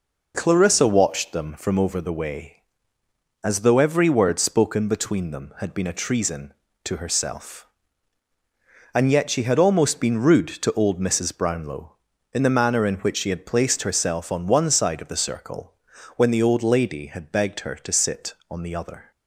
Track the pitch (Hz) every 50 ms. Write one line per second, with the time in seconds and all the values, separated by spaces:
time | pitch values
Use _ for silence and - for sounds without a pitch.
0 | _ _ _ _ _ _ _ - - 165 170 175 190 202 - - 147 113 101 98
1 | 95 - - - - - - 85 76 78 78 - - 101 98 95 95 92 85 92
2 | 80 87 85 78 80 76 71 73 80 80 _ _ _ _ _ _ _ _ _ _
3 | _ _ _ _ _ _ _ _ - 104 104 104 104 120 120 127 147 151 160 170
4 | 170 170 147 117 101 87 85 - - - _ 113 107 - - 107 107 104 110 -
5 | - - 104 95 90 80 73 69 69 73 - - 104 85 - 101 95 87 85 -
6 | - - 127 120 104 85 80 69 73 71 _ _ _ _ _ _ _ - 92 80
7 | 85 85 - - - 69 - - - - - - - _ _ _ _ _ _ _
8 | _ _ _ _ _ _ _ _ _ _ _ _ _ _ _ _ _ _ _ 120
9 | 131 135 139 143 - - - 135 117 120 123 143 175 196 196 175 151 131 - -
10 | - 117 120 110 117 156 170 120 85 - - - - 117 - 110 107 101 95 90
11 | 92 90 - - 95 85 - - 92 85 85 82 80 73 69 - 80 - _ _
12 | _ _ _ _ _ _ - 120 135 127 131 123 120 120 123 117 107 101 95 92
13 | - 104 - - - 101 95 85 - - - 120 131 127 - - - 104 - -
14 | - 92 82 85 - - 95 87 87 92 117 147 165 160 127 - 110 87 80 76
15 | - - 78 76 - - - - _ - - - - _ _ _ _ _ _ -
16 | - - - - 123 120 117 113 113 117 120 117 113 113 120 127 127 98 80 73
17 | 73 71 - 92 78 _ - 104 104 98 - - - 76 65 - _ - - -
18 | - - - - - - - _ _ _ 85 87 85 85 85 85 80 - 82 -
19 | - _ _ _ _